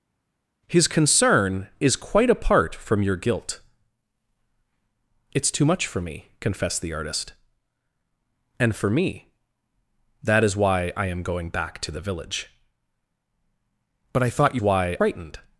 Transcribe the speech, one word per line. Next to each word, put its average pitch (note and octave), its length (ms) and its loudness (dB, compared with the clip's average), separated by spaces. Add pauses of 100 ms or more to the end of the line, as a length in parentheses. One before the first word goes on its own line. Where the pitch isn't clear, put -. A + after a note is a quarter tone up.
(680)
His E3+ 200 4
concern A#2+ 800 2 (120)
is C#3 160 2
quite B3 340 2
apart F3 440 2
from - 280 -2
your F#2+ 140 0
guilt." F#2 440 -4 (1700)
"It's - 180 -2
too C#3+ 140 2
much F3+ 200 2
for - 140 -4
me," E2 400 -10
confessed F#2 400 -2
the E2 140 -6
artist. D2+ 400 -6 (1200)
"And A#2 160 2
for G2+ 160 0
me. B2+ 420 -2 (880)
That G#2+ 220 4
is G2+ 120 2
why F#2+ 400 0
I G2 120 -4
am F2+ 140 -4
going F2 280 -4
back E2 320 -6
to - 100 -8
the D#2 80 -8
village." - 500 -8 (1600)
"But B2+ 100 0
I B2 80 2
thought C#3+ 260 2
you A#2 60 -2
why F#2 360 2
frightened." - 440 -4 (200)